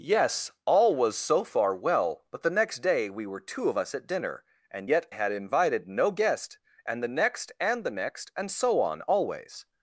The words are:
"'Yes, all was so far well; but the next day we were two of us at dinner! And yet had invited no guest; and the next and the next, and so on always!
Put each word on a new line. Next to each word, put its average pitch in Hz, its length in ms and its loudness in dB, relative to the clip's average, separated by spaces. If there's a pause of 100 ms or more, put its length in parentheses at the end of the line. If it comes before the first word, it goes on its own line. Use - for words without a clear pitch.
"'Yes, 165 460 2 (160)
all 190 300 6
was 120 200 2
so 160 280 2
far 98 320 2
well; 95 560 0
but 113 100 -12
the 170 80 0
next 190 300 0
day 127 300 0
we 101 180 -8
were 98 140 -8
two 233 280 -2
of 104 80 0
us 92 160 -2
at - 140 -8
dinner! 90 360 -4 (280)
And 98 180 -8
yet 156 240 2
had 104 220 -2
invited 107 540 0
no 113 240 0
guest; 202 480 -2 (280)
and 117 180 -4
the 120 40 -4
next 160 520 -2
and 220 240 -2
the 156 60 -2
next, 104 440 -8
and 190 160 -6
so 220 300 2
on 82 220 0
always! 139 640 -2 (160)